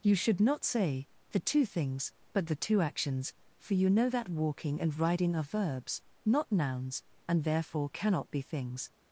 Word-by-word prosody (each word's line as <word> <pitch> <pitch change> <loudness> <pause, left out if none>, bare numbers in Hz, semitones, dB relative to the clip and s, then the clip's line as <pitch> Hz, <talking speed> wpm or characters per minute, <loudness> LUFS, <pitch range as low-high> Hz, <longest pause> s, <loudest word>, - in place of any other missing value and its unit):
You 205 -1 +6
should 200 +1 +2
not 275 +7 +4
say, 145 - +1 0.2
the 200 - +1
two 295 +5 +4
things, 135 - -2 0.2
but 190 -5 0
the 160 - 0
two 210 +8 +2
actions, 140 -5 -1 0.2
for 205 - -5
you 190 0 +4
know 225 +6 +5
that 245 -5 -2
walking 155 -2 -2
and 155 -2 -1
riding 175 +2 +2
are 160 - 0
verbs, 150 -6 -2 0.2
not 260 +4 +2
nouns, 130 -7 0 0.3
and 170 -3 +2
therefore 155 -2 0
cannot 195 +3 0
be 145 - -2
things." 130 -4 -6
165 Hz, 180 wpm, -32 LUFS, 145-205 Hz, 0.3 s, You